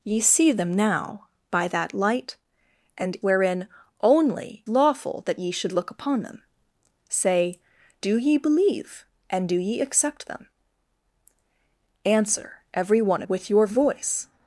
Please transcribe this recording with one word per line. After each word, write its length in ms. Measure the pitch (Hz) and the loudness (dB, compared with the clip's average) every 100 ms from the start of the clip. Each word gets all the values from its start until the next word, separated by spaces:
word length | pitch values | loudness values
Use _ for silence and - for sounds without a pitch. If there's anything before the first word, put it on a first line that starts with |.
Ye 160 | - 214 | -2 0
see 320 | 220 - 320 | 2 4 4
them 220 | 214 175 | 4 0
now 540 | 185 214 165 - 208 _ _ _ | 0 0 0 -4 -14 _ _ _
by 160 | 175 175 | -2 0
that 260 | 175 165 | -4 -4
light 440 | 202 202 254 - - _ _ _ _ _ - | -2 -2 -2 -6 -18 _ _ _ _ _ -8
and 200 | 185 180 | -8 -2
wherein 460 | 196 190 190 180 185 - _ _ | 0 2 2 -2 -8 -18 _ _
only 640 | 214 302 302 165 - - - | 4 4 4 -2 -10 -14 -2
lawful 540 | 240 294 277 - - | 2 2 2 -8 -6
that 140 | - 165 | -6 -4
ye 120 | 180 | -4
should 220 | 180 180 | -4 -4
look 180 | 180 175 | -4 -6
upon 320 | - 285 262 | -8 -4 -4
them. 200 | - - _ _ _ _ _ _ _ | -4 -14 _ _ _ _ _ _ _
Say, 500 | - 190 180 175 180 _ _ _ _ | -2 2 2 0 -4 _ _ _ _
do 180 | 196 226 | 0 0
ye 200 | 269 294 | 2 2
believe 680 | 302 302 403 - - - _ _ _ | 2 2 2 0 -8 -20 _ _ _
and 180 | 190 180 | -4 0
do 80 | 180 | 0
ye 240 | 185 233 | 0 -2
accept 460 | 262 - 294 - - | -2 0 -2 -6 -14
them? 220 | - - _ _ _ _ _ _ _ _ _ _ _ _ _ _ _ | -14 -16 _ _ _ _ _ _ _ _ _ _ _ _ _ _ _
Answer, 600 | 202 214 214 - - - _ | 0 2 2 -4 -6 -20 _
every 260 | - 190 226 | -6 2 2
one 220 | 208 175 | 4 0
with 280 | - 185 - | -2 -6 2
your 180 | 208 214 | 2 4
voice!" 600 | 226 285 - - - - _ | 2 2 0 -6 -8 -10 _